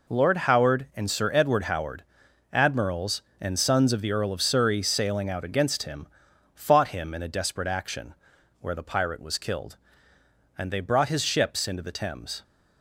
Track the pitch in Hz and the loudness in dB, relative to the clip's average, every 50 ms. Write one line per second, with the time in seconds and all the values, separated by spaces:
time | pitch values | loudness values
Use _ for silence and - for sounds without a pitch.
0 | _ _ 123 123 135 170 190 180 - - 127 120 123 127 131 131 135 - _ 127 | _ _ 2 4 4 4 4 2 4 4 6 6 6 6 4 2 -2 -8 _ -6
1 | 104 98 - - 107 107 - 147 156 139 123 107 87 - 87 80 78 71 64 - | -4 -4 -2 0 -2 2 4 2 4 4 2 0 2 0 -2 -2 -2 -6 -8 -12
2 | - _ _ _ _ _ _ _ _ _ - 120 135 151 139 123 104 95 90 85 | -16 _ _ _ _ _ _ _ _ _ 2 4 4 4 4 2 0 0 -2 -2
3 | 90 107 - - _ _ _ _ - 95 92 87 - - 131 131 135 127 120 107 | -2 -4 -4 -6 _ _ _ _ -6 -4 -2 0 2 4 4 6 6 4 4 0
4 | 101 104 101 107 104 101 95 92 - - - 131 120 113 104 104 98 - - - | -2 -2 -2 0 -2 -2 -2 -2 -2 0 2 2 2 2 2 0 0 -2 0 0
5 | 107 101 101 101 98 98 92 90 85 87 98 135 147 139 - - - 78 73 73 | 0 0 0 -2 -2 -4 -4 -6 -6 -2 0 0 0 2 0 -4 -6 -8 -8 -12
6 | - - _ _ _ _ _ _ _ _ _ - - - 151 147 139 - - 92 | -12 -16 _ _ _ _ _ _ _ _ _ -12 4 6 6 6 6 2 -4 -6
7 | 80 80 80 85 85 85 - 98 90 - - - 90 90 92 92 - - - 65 | -6 -6 -6 -8 -8 -6 -4 -4 -4 -4 -4 -4 -4 -2 -2 -4 -4 -6 -10 -10
8 | 58 - - _ _ _ _ _ _ _ _ _ - 90 87 82 85 - - 98 | -10 -14 -20 _ _ _ _ _ _ _ _ _ -8 -6 -6 -6 -8 -4 -2 0
9 | 92 85 82 - - 80 - - - - 95 76 - - - _ _ _ _ _ | 0 0 -4 -8 -8 -8 -8 -6 -4 -4 -6 -6 -6 -12 -18 _ _ _ _ _
10 | _ _ _ _ _ _ _ _ _ _ _ - 92 92 98 98 90 101 120 131 | _ _ _ _ _ _ _ _ _ _ _ -8 -6 -4 -4 -6 -2 2 2 2
11 | 147 135 160 147 - - - 156 120 - - - - 107 95 90 85 87 - - | 2 2 0 -2 -2 0 0 0 0 0 -2 -6 -4 -4 -6 -6 -8 -10 -8 -6
12 | 107 92 71 62 57 - - - _ _ _ _ _ _ _ _ | -6 -6 -6 -8 -12 -12 -14 -14 _ _ _ _ _ _ _ _